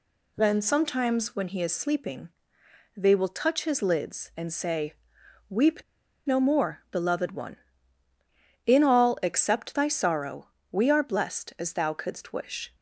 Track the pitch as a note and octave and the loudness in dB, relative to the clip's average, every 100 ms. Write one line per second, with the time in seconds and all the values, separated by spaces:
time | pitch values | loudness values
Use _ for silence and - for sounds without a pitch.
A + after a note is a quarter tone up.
0 | _ _ _ - G#3+ G#3 G#3 D4 D#4+ B3+ | _ _ _ 0 2 2 2 0 0 0
1 | A#3+ A#3 A3 - F#3 F#3 E3+ - - D4 | 0 -2 -2 -6 -6 -4 -4 -4 -2 -2
2 | - B2+ E3+ _ _ _ _ - _ - | -4 -10 -14 _ _ _ _ -20 _ 0
3 | G3 G3 F#3 - D#4 D#4+ D#4+ C#4+ F#3+ D#3+ | 4 4 2 0 -2 -2 -4 -2 0 0
4 | B2 - - - E3 - F3 E3 D3+ _ | -2 -12 -16 -10 -8 -6 -4 -4 -4 _
5 | _ _ - _ _ G3 D4+ - - _ | _ _ -20 _ _ 2 2 2 -20 _
6 | _ _ - C4 C4 D4 E3+ D3+ _ F3+ | _ _ -2 2 4 2 0 -4 _ -2
7 | F3 F3 F3+ F#3+ A#2+ - _ _ _ _ | 0 0 -2 -4 -10 -12 _ _ _ _
8 | _ _ _ _ _ _ - C4+ D4 B3 | _ _ _ _ _ _ 4 6 6 6
9 | A#3+ - F3+ - - G#3+ - - D4 - | 4 2 -2 -2 0 -2 -2 -2 -2 0
10 | F3+ D#3 C#3+ C#3+ - _ _ F#3+ B3+ D4+ | 0 0 -4 -10 -16 _ _ 0 2 2
11 | C#4+ G#3+ D#3 - - - E3+ - D#3 D#3 | 2 -2 -2 -6 -14 -10 -6 -2 -2 -2
12 | - - - - - - - _ | -8 -8 -10 -10 -8 -12 -12 _